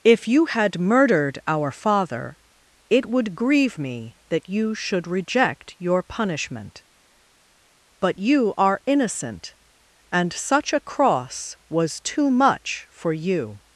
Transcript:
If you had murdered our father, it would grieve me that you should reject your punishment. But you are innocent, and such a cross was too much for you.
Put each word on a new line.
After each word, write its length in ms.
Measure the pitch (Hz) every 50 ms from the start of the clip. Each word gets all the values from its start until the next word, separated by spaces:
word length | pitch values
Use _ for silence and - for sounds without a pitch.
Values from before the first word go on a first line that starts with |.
| _
If 240 | 226 233 214 -
you 180 | 220 240 302 330
had 340 | 294 - 226 214 202 - 170
murdered 600 | 180 190 233 262 277 262 202 156 147 139 131 - _
our 240 | - 156 156 147 139
father, 680 | - - - 214 208 202 185 151 123 117 131 123 151 _ _ _ _ _ _ _ _ _ _ _
it 160 | 208 262 -
would 300 | - 233 254 233 214 170
grieve 420 | - 233 254 294 285 277 240 -
me 400 | - 143 131 123 117 113 117 - _ _ _
that 200 | 170 160 _ -
you 260 | 190 214 220 220 220
should 320 | - - - 202 180 165
reject 680 | 175 180 196 175 - - 247 254 160 120 _ - - -
your 260 | _ 175 175 180 180 -
punishment. 800 | - - - 226 190 160 139 - - 135 113 104 95 _ - _ _ _ _ _ _ _ _ _ _ _ _ _ _ _ _ _ _ _ _ _ _ _ _
But 180 | - 180 -
you 360 | 185 190 233 294 285 240 202 -
are 240 | - 196 196 196 - _
innocent, 720 | 254 277 285 262 196 - - - 120 107 82 - - _ _ _ _ _ _ _ _ _ _ _ _
and 220 | - 180 175 175 -
such 400 | - - - 269 294 294 - -
a 60 | 285
cross 760 | _ - - - 285 240 165 131 127 131 - - - - - _ _ _
was 320 | 151 165 165 156 - -
too 280 | _ - - - 294 277
much 580 | 254 247 277 262 - - _ - - - - _
for 220 | _ - - 170 160
you. 480 | 160 160 190 190 165 120 107 104 98 _ _ _